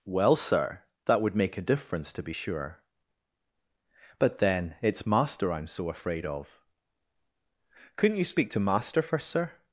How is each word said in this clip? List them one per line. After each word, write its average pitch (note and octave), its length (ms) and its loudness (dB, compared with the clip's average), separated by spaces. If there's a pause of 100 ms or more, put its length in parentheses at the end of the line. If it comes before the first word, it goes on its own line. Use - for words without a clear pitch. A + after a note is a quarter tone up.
"Well, G2 300 4
Sir, - 480 0 (220)
that A2+ 160 4
would G#2 140 0
make G2 220 0
a G2+ 40 -6
difference, F2+ 520 -2
to E2+ 100 -8
be E2 100 -8
sure. D#2 520 -8 (1400)
But B2+ 200 2
then, F2+ 420 0
it's - 260 0
master G#2+ 460 2
I'm D#2+ 140 -6
so E2+ 220 -6
afraid E2 360 -6
of C#2+ 360 -10 (1400)
couldn't G#3+ 200 2
you F3+ 80 2
speak C#3 260 0
to G#2+ 100 0
master G2+ 420 2
first, - 260 -2
Sir?" E3+ 220 -2 (220)